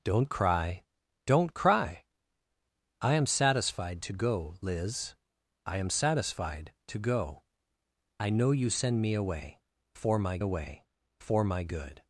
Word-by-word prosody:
'Don't 125 +6 +2
cry, 90 -2 +1 0.4
don't 160 +4 +5
cry! - - +3 1.0
I 135 +5 +3
am 150 -3 +4
satisfied 125 -12 +2
to - - -6
go, 95 -6 -2
Liz; 95 +4 -4 0.5
I 95 - -4
am 95 -1 -3
satisfied 85 - 0
to - - -7
go. 105 -10 -2 0.8
I 105 0 -1
know 120 +5 +3
you 130 -4 +2
send 120 +2 +2
me 110 0 +1
away 95 -8 -4 0.3
for 110 -1 +1
my 90 -3 -2
away 90 -8 -5 0.3
for 110 -1 +1
my 90 -3 -1
good. 80 -3 -9
100 Hz, 135 wpm, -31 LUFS, 85-120 Hz, 1.0 s, don't